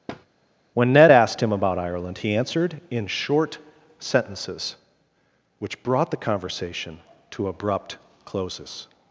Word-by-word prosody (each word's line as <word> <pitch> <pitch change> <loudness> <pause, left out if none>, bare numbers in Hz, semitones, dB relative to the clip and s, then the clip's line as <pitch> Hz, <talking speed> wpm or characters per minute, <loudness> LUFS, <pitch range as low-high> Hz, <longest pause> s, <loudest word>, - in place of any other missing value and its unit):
When 120 +1 +3
Ned 150 +3 +11
asked 115 0 +7
him 115 -3 +1
about 100 -2 0
Ireland 90 +1 -6
he 105 -2 -2
answered 155 +7 -1
in 115 -4 -4
short 150 +10 -1 0.4
sentences, 105 -7 -3 0.8
which - - -9
brought 130 +7 +1
the 155 - -3
conversation 90 -5 -6 0.3
to 100 - -5
abrupt 95 +2 -5 0.3
closes. 95 -3 -9
105 Hz, 120 wpm, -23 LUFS, 95-130 Hz, 0.8 s, Ned